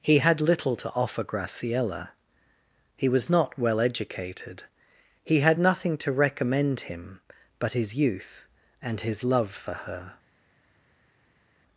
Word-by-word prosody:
He 155 -1 +6
had 160 +1 +4
little 150 -5 +2
to - - -6
offer - - -1
Graciella. 120 -2 -4 0.9
He 135 - 0
was 130 +3 +1
not 175 -4 +3
well 115 -3 +1
educated; 110 -6 -4 0.6
he 155 -2 +3
had 160 +2 +5
nothing 180 -2 +2
to 140 - -1
recommend 140 -1 +1
him 90 +2 -12 0.4
but - - -2
his 115 -3 -2
youth 130 -10 -2 0.4
and 115 -4 -5
his 110 -1 -4
love 125 -5 +2
for - - -9
her. - - -10
130 Hz, 130 wpm, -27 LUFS, 115-150 Hz, 0.9 s, He